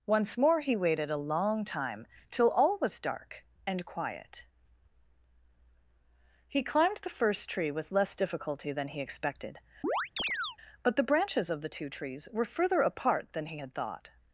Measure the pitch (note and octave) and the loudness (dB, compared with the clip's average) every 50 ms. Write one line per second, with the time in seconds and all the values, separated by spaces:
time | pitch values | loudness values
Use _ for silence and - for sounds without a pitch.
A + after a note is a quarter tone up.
0 | _ - G#3+ G#3+ G#3 G#3 - A#3+ C4 D#4 E4 D#4 D4 C#4 A#3+ G3+ F3+ E3 D#3+ D#3 | _ 4 4 4 4 2 2 4 6 6 6 4 2 0 2 4 4 2 2 2
1 | D3+ C#3+ D3+ D3 D3 D3 D3+ E3 F#3+ G#3 A3 A3 G#3 - - D#3 C3+ B2 G#2+ G#2+ | 0 -2 -2 -2 0 0 0 2 2 2 0 0 -2 -4 -4 -4 -2 -4 -4 -8
2 | A2+ - - - - _ - - A#3+ A#3 - A3 C4+ F4 G4+ G4 D#4+ G3 - - | -12 -18 -20 -20 -8 _ 2 4 4 6 6 6 6 4 4 2 0 -2 -2 -2
3 | - D3 - - - _ - - - _ _ _ - F#3+ F#3+ F3+ F3 - - F3 | -4 -4 -4 -4 -10 _ -20 -20 -20 _ _ _ -6 -4 -4 -4 -4 -6 -6 -6
4 | D#3 B2 F#2 B1+ - _ - - - - _ _ _ _ _ _ _ - _ - | -4 -4 -6 -8 -14 _ -16 -18 -18 -18 _ _ _ _ _ _ _ -20 _ -20
5 | _ _ _ _ _ _ _ _ _ - _ _ - - _ _ _ _ _ _ | _ _ _ _ _ _ _ _ _ -20 _ _ -20 -20 _ _ _ _ _ _
6 | _ _ _ _ _ _ _ _ _ _ - C#4 C4 - - G3+ E4 F3+ G#4+ - | _ _ _ _ _ _ _ _ _ _ -2 0 0 2 4 4 4 4 2 -2
7 | - F4 - - A#3+ G#3 G3 - - - - G3 E3 D3 C#3+ D#3 D#3 - F#3+ G3 | -8 -10 -2 0 2 2 2 0 -2 -2 -2 -2 -2 0 -2 -4 -6 0 2 2
8 | G3 - - - G3 F3 - D3+ - D#3 D3 - - D3 C#3 C#3+ C#3 C#3+ - D3 | 2 2 2 0 0 -2 -2 -4 -4 -6 -6 -4 -4 -4 -4 -4 -4 -4 -6 -8
9 | C3+ - - - - D3 C#3 - - - D3 - _ _ - - - F#4+ D5+ A5+ | -4 -4 -4 -2 -2 -4 -4 -4 -12 -12 -12 -14 _ _ -14 -6 -4 -2 0 0
10 | - - _ - - - - - - - A5 - - - - _ _ B3 A3+ - | -2 -4 _ -4 -2 -2 -2 -2 -2 -4 -6 -10 -20 -20 -20 _ _ 0 2 2
11 | B3 - D4 D#4 F#4+ G#4 - B3 F3+ - E3 D3 D3+ D3+ - - D#3 C#3 - - | 2 4 4 2 4 2 0 0 0 0 -2 -4 -4 -8 -6 -6 -6 -8 -6 -8
12 | D#3+ C3+ - D3+ - - - G#3+ A#3 - - - F4 F4+ F#4+ E4+ - F3+ - - | -8 -8 -6 -8 -10 -6 -2 -2 -2 -2 0 0 0 2 4 4 2 2 0 2
13 | - B3+ - - - _ - D#3+ D#3 D#3 D#3+ D3 C#3 C3 _ D3 B2+ A2 F2+ - | 2 2 2 2 -2 _ -6 -6 -6 -6 -8 -10 -10 -8 _ -4 -4 -4 -6 -10
14 | _ - _ _ _ _ | _ -20 _ _ _ _